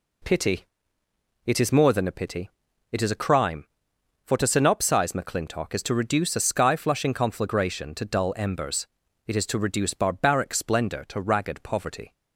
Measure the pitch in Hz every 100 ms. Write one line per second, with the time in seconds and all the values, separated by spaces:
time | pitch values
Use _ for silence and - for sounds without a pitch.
0 | _ _ - 180 104 92 _ _ _ _
1 | _ _ _ _ - 120 120 135 151 104
2 | 92 - 92 87 92 _ _ _ _ 117
3 | 107 107 - 143 101 78 - _ _ _
4 | _ _ - 131 135 147 143 214 - 120
5 | 87 92 - 90 76 - 76 101 - 120
6 | 117 147 175 - - - 127 156 156 143
7 | 143 123 120 - 104 107 92 - 73 -
8 | 107 98 92 - 101 87 71 - - _
9 | _ _ - 107 - 113 104 104 95 -
10 | 95 90 143 139 - - - 113 110 73
11 | - 104 95 104 98 78 - 107 92 -
12 | 107 _ _